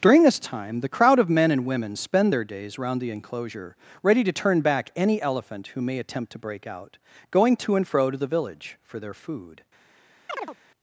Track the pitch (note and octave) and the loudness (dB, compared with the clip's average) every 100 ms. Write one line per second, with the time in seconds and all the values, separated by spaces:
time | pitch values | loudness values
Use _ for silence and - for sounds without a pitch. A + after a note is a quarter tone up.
0 | F#3 D4+ D#4 - - A#2 G2+ A#2 C3 - | 8 8 6 4 -10 -12 -8 -6 -6 4
1 | A#3 C4 F3 D#3+ D#3+ C#3 B2 B2+ G#2+ G2+ | 6 6 4 4 4 2 -2 -4 -4 -8
2 | - F#3 G#3 C3+ G#2 G2 G2+ G2+ B2+ B2+ | -2 2 2 0 -4 -10 -10 -8 -6 -4
3 | B2 G#2+ - A#2+ A#2 G#2+ F2+ - - - | -6 -8 -10 -10 -8 -10 -14 -16 -20 -2
4 | F#3 A3+ G3 D3+ G3+ F3 D3+ C3+ - - | 2 4 2 0 2 4 2 0 -4 -2
5 | G3 G#3+ C#3+ C3 - G2+ G2 C3+ B2 C3 | 0 0 -2 -4 -8 -14 -10 -6 -6 -6
6 | A2+ C3+ A#2 A2+ A2 G#2 A2+ F#2 G2 _ | -8 -8 -10 -10 -12 -10 -12 -14 -16 _
7 | _ - _ F3+ A#3 A#3 - G3 F3+ C#3+ | _ -20 _ 4 4 2 0 0 0 0
8 | C3+ C3+ C3+ E3 A#2+ D#2 - - _ A2+ | 0 -2 -4 -4 -4 -10 -20 -20 _ -12
9 | G#2 G2 - C#3 F2 D#2 _ _ _ _ | -12 -14 -12 -12 -12 -20 _ _ _ _
10 | _ _ - C5+ G#4 A#3+ _ _ | _ _ -14 -10 -10 -14 _ _